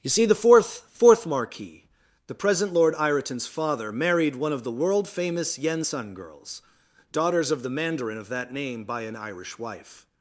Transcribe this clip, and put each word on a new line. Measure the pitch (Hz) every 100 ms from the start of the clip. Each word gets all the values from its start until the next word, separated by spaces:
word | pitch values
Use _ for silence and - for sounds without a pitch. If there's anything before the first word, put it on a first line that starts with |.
You | 135
see, | -
the | 226
fourth | 208 233 233 - - _
fourth | - 233 226 165
marquis | 139 113 - 95 78 _ _ _ _
the | -
present | 131 202 180 202
Lord | 170 160
Ireton's | 156 151 147 - 127
father | - - 156 131 107
married | 113 175 170 151
one | 127 151
of | 139
the | 120
world | 117 175 202 196
famous | - 175 170 160 -
Yen | 151 160
Sun | 156 139 104
girls, | 92 85 73 - - _ _ _ _ _
daughters | 151 170 175 143
of | 147
the | 127
mandarin | 135 165 160 117 110
of | 101
that | 123 123
name | 135 139 117
by | 104 120
an | 110 110
Irish | 107 92 90 -
wife. | 113 92 - - _ _